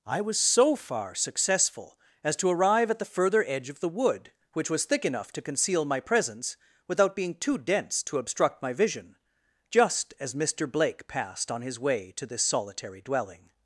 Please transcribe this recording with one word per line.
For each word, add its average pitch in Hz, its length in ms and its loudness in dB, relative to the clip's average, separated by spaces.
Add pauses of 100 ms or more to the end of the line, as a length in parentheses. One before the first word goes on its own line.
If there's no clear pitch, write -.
I 127 140 -2
was 208 200 -2
so 277 360 6
far 107 380 -6
successful - 840 0 (260)
as 151 140 0
to 185 120 2
arrive 202 400 4
at 220 80 0
the 202 80 -6
further 190 420 2
edge 135 220 -4
of 143 120 -10
the 180 80 -2
wood, 180 420 -2 (220)
which 156 160 -2
was 156 160 0
thick 285 200 0
enough 123 280 -2
to 151 80 -8
conceal 151 440 0
my 139 140 0
presence 127 580 -2 (300)
without 190 280 2
being 180 200 -4
too 285 220 -2
dense 170 460 -2
to - 140 -4
obstruct - 460 0
my 131 100 -2
vision, 123 420 -2 (540)
just - 500 2
as 131 140 -6
Mister 151 320 -2
Blake 139 420 -2
passed 98 440 -6
on 120 100 -4
his 123 180 -8
way 117 340 -2
to - 120 -10
this 117 160 -6
solitary 101 600 -4
dwelling. 98 500 -6 (140)